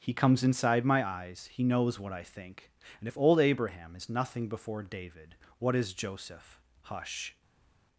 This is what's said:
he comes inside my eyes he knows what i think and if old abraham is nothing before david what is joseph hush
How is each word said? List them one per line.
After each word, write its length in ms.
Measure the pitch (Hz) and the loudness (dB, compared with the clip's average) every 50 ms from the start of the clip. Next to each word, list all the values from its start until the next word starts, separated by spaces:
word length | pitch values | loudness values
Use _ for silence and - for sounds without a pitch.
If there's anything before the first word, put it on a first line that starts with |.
he 120 | - - 120 | -4 -4 0
comes 300 | - - 131 131 123 127 | 4 6 6 6 6 4
inside 400 | 127 127 - - 120 117 120 120 | 2 2 4 2 4 4 4 4
my 240 | 135 135 135 117 | 2 2 2 0
eyes 400 | 98 92 90 90 87 90 - - - - | -2 -6 -8 -10 -12 -14 -16 -18 -14 -4
he 100 | - 123 | 0 2
knows 360 | 123 123 123 123 120 113 101 | 2 2 2 2 0 -2 -4
what 120 | 101 101 | -8 -8
i 120 | 95 87 87 | -8 -10 -12
think 480 | - - 101 92 92 92 - - _ _ _ - - - - | -14 -16 -16 -16 -16 -18 -20 -20 _ _ _ -20 -20 -18 -14
and 80 | 101 | -14
if 120 | 113 - | -12 -4
old 200 | 147 139 156 170 | 4 6 6 8
abraham 580 | 165 143 143 139 131 117 101 90 90 82 82 85 | 8 6 4 4 2 0 -4 -4 -10 -16 -16 -16
is 120 | 92 - | -14 -10
nothing 400 | - 117 120 127 - - 120 117 | -4 -2 -2 -2 -2 -4 -6 -6
before 340 | 107 113 107 - 113 107 107 | -4 -6 -8 -8 -8 -8 -8
david 540 | 104 90 - 95 90 87 76 80 78 80 - _ - - _ _ | -8 -8 -10 -10 -10 -12 -14 -18 -20 -20 -20 _ -20 -20 _ _
what 160 | 120 123 123 | 0 2 2
is 160 | 127 117 95 | 2 0 -2
joseph 680 | 95 - - 101 98 95 - - 87 - - - - _ _ _ _ _ _ | -4 -8 -8 -8 -8 -10 -14 -16 -18 -18 -20 -20 -20 _ _ _ _ _ _
hush 520 | - - 90 80 - - - - - - _ _ _ _ _ _ _ _ _ _ _ _ | -10 -10 -10 -8 -10 -10 -10 -10 -12 -14 _ _ _ _ _ _ _ _ _ _ _ _